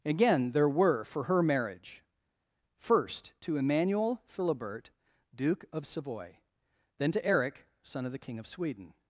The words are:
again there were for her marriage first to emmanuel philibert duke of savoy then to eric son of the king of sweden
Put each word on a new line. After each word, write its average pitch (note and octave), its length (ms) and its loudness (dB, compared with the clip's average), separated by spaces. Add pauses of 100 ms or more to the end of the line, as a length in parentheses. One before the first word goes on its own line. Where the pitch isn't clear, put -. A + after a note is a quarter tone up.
again D3+ 460 2
there D3 180 4
were C#3+ 340 2
for C#3+ 200 -6
her F3+ 200 4
marriage A#2+ 600 -2 (760)
first - 640 0
to D#3 140 -4
emmanuel F#3+ 720 0
philibert A#2+ 640 -4 (440)
duke C#3+ 380 -2
of D#3 140 -8
savoy A2+ 540 -10 (580)
then D3 140 0
to G#3 140 -2
eric D3 400 0 (160)
son C3 220 -8
of B2+ 80 -6
the C3+ 60 -10
king A#2+ 200 -10
of A2 100 -12
sweden A2 480 -8 (140)